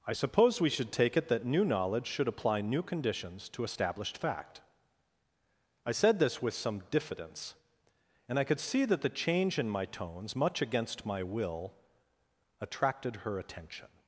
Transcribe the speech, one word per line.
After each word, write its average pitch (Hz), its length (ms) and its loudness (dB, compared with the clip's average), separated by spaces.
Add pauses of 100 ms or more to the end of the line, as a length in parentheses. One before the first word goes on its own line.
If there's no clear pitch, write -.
"I 113 60 -2
suppose 208 460 4
we 165 100 4
should 123 220 -2
take 120 240 4
it 120 120 2
that 117 180 2
new 147 180 2
knowledge 104 440 2
should 139 200 0
apply 107 340 0
new 117 200 0
conditions 107 680 -4
to - 140 -6
established 101 540 -2
fact?" 101 440 -6 (1200)
I 120 60 0
said 208 280 4
this 139 220 4
with 120 140 0
some 104 360 -4
diffidence; - 640 -4 (720)
and 127 120 0
I 135 60 2
could 147 140 2
see 269 260 2
that 214 160 2
the 135 80 0
change 175 500 2
in 120 100 0
my 98 160 0
tones, 90 500 -8
much 160 260 2
against 117 440 -2
my 101 160 -2
will, 92 520 -4 (880)
attracted 123 560 -2
her 101 200 -4
attention. - 520 -12 (180)